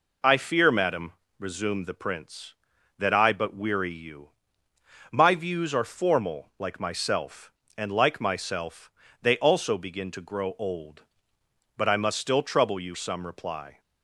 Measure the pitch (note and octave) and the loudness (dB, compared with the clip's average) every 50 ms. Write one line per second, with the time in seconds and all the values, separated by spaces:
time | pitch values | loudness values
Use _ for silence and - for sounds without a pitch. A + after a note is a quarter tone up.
0 | _ _ _ _ - C3 C#3 C3+ - - E3+ E3 E3+ D#3 B2 G#2 F#2+ F2 E2+ E2+ | _ _ _ _ 4 4 4 4 2 -2 2 6 6 6 6 4 2 0 0 -4
1 | E2+ E2 _ _ _ _ _ _ G2 F#2+ E2+ F2+ G#2+ G#2 G#2 G2 F2+ E2+ E2+ _ | -10 -10 _ _ _ _ _ _ -10 -8 -6 -4 -2 -2 -2 -4 -6 -8 -10 _
2 | - G#2 F#2 E2 D2+ _ - - - - _ _ _ _ _ _ _ _ _ _ | -6 -6 -6 -6 -10 _ -16 -16 -16 -18 _ _ _ _ _ _ _ _ _ _
3 | G2+ G2 G2+ G2+ A2 A2+ G#2 F#2 G#2+ G2+ - G2 G#2 G#2+ G#2 G2 F#2 F2+ E2+ E2 | 2 4 6 6 6 6 4 2 -2 -4 -2 -4 -2 -2 0 0 -2 -4 -6 -10
4 | E2 D#2+ D2+ C#2+ D2 _ _ _ _ _ _ _ _ _ _ _ _ _ - - | -14 -14 -16 -16 -20 _ _ _ _ _ _ _ _ _ _ _ _ _ -20 -20
5 | - - - B2+ D#3 F3 F#3 D#3+ E3 F3 F3 E3+ E3+ D3+ C#3+ B2 A#2 - - - | -18 -6 4 6 6 6 6 2 -4 -4 -2 -2 -2 0 0 -2 -2 -2 -4 -2
6 | F3+ F3+ D#3+ B2+ G#2 F2 D#2 C#2+ - _ _ _ F#2+ F#2 - - - F2 E2+ - | 2 4 4 4 2 -2 -6 -8 -12 _ _ _ -8 -8 -4 -4 -6 -4 -4 -4
7 | - - G#2+ F2 D2 C2+ - - - - _ _ _ _ _ - G#2+ G#2 G2 G#2+ | -2 0 0 -2 -2 -6 -14 -20 -20 -20 _ _ _ _ _ -8 -6 -2 2 4
8 | B2 D#3 - - A2+ G2 F#2 F2+ - - G2 F2 E2+ E2 - - - - _ _ | 4 2 2 0 -2 -2 -2 -2 -4 -6 -6 -6 -6 -8 -12 -16 -20 -20 _ _
9 | _ - _ _ - A#2+ A#2+ - C#3 D3 F#3 F3 - - A2 F#2+ F2 F#2+ E2+ G2 | _ -20 _ _ 0 0 0 4 4 4 4 4 2 -2 -2 -2 -4 -8 -6 -6
10 | F#2+ F#2 - G2 F2 - G2+ G2+ G2 F#2+ F#2+ - A2 F#2+ F2+ E2+ D#2 D#2 D2+ D2+ | -6 -6 -8 -12 -12 -8 -6 -4 -4 -4 -4 -4 -4 -4 -4 -6 -8 -14 -20 -20
11 | _ _ _ _ _ _ _ _ _ _ _ _ _ _ _ - G#2+ G#2 G#2 G#2 | _ _ _ _ _ _ _ _ _ _ _ _ _ _ _ -2 2 2 2 2
12 | G#2+ G#2+ - - - - C3 C#3 C#3+ - - D3 B2+ G#2 G2+ F#2+ F2+ F2+ F2 - | 2 0 -2 -2 -2 0 0 0 0 2 2 2 2 2 0 -6 -6 -8 -10 -8
13 | - - F#2 F2+ F2+ F2 E2+ - - F2+ E2 D2+ D2 C#2+ C#2+ _ _ _ _ _ | -6 -6 -6 -6 -6 -10 -10 -8 -8 -8 -8 -8 -10 -14 -20 _ _ _ _ _